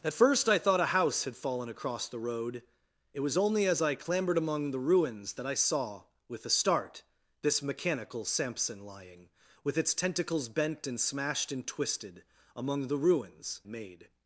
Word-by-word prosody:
At 155 -1 -2
first 240 - +6
I 210 - +7
thought 190 +1 +3
a 175 +1 +3
house 185 - +3
had 135 -3 -7
fallen 125 -2 -4
across 115 +1 -5
the 120 - -9
road. 120 +1 -5 0.5
It - - -8
was 145 +4 0
only 205 +1 +3
as 170 -3 +3
I 150 -2 +3
clambered 175 +4 -1
among 150 -3 -1
the 130 - -3
ruins 130 - +2
that 125 - -9
I 140 - -2
saw, 105 -8 +1 0.2
with - - -11
a - - -8
start, - - +2 0.4
this 150 0 +3
mechanical 135 -6 -4
Samson 115 -1 -1
lying, 90 -3 -17 0.3
with 145 +2 -2
its 160 - +3
tentacles 165 -6 -1
bent 150 +5 -2
and 120 -3 -5
smashed 140 +4 0
and 130 -3 -7
twisted, - - -4 0.3
among 140 +2 -3
the 145 +2 -1
ruins 175 +5 0
made. 105 -5 -13
140 Hz, 175 wpm, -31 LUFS, 120-165 Hz, 0.5 s, I